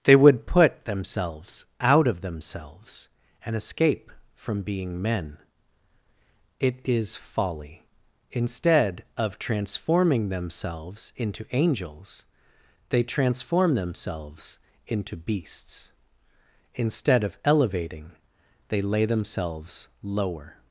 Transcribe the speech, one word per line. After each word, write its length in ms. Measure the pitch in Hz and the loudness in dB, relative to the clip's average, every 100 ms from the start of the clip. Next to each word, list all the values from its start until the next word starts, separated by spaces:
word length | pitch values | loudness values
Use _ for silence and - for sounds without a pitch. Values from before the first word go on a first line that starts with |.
They 120 | - | 8
would 320 | 139 143 123 - | 10 10 8 2
put 380 | 175 160 - | 6 6 4
themselves 800 | - 98 95 - 87 78 87 - - _ | -6 -4 -2 -2 -4 -6 -14 -16 -16 _
out 280 | 123 151 139 | 4 6 4
of 140 | 87 | 0
themselves, 880 | 92 82 - 85 78 85 - - - _ _ _ | -6 -8 -10 -12 -14 -20 -16 -16 -16 _ _ _
and 100 | - | -6
escape 560 | 113 - - 160 117 - - - | -4 -4 2 2 2 -6 -20 -20
from 280 | _ - 104 | _ -4 -4
being 360 | 98 98 92 90 | -4 -6 -4 -4
men. 380 | 104 110 78 73 _ _ _ _ _ _ _ _ _ _ _ _ | -2 -2 -4 -14 _ _ _ _ _ _ _ _ _ _ _ _
It 200 | 131 127 | -2 -2
is 300 | - 117 107 | -2 0 -2
folly; 680 | - - - 95 80 73 - _ _ _ _ _ | -6 -6 -4 -2 -4 -12 -18 _ _ _ _ _
instead 720 | 123 120 - 170 160 107 90 - | -4 -4 0 4 4 2 -2 -12
of 220 | - 110 - | -4 -4 -4
transforming 920 | - 107 101 - - 175 180 127 104 | -4 -2 -2 -6 0 2 4 2 0
themselves 840 | 92 90 - 90 82 80 101 - - | -4 -4 -4 -6 -8 -10 -12 -14 -6
into 280 | 110 - - | -6 -6 -4
angels, 760 | 123 170 120 85 76 101 - - _ _ _ _ _ _ | 0 0 0 -6 -12 -16 -16 -18 _ _ _ _ _ _
they 140 | 123 | 0
transform 720 | 120 - 127 127 - 170 185 | 0 0 0 0 -2 2 2
themselves 840 | 120 90 87 - 80 76 76 - - _ _ - | 2 -2 -4 -6 -8 -10 -14 -14 -16 _ _ -6
into 280 | 107 98 | -4 -4
beasts; 760 | 87 82 104 - - - - - _ _ _ _ _ _ _ _ | -8 -4 -4 -4 -12 -10 -14 -14 _ _ _ _ _ _ _ _
instead 500 | - 113 - - 123 | -4 -4 0 2 2
of 140 | 104 - | 2 -2
elevating, 680 | 147 156 117 92 82 80 78 - _ _ _ _ _ | 2 2 2 -2 -4 -8 -14 -20 _ _ _ _ _
they 120 | 104 | -2
lay 240 | 101 107 | 0 0
themselves 840 | 110 113 104 - 87 80 78 - - _ | 2 0 -2 -4 -4 -6 -10 -10 -12 _
lower. 540 | 101 101 98 80 73 - _ | -6 -2 -2 -4 -12 -20 _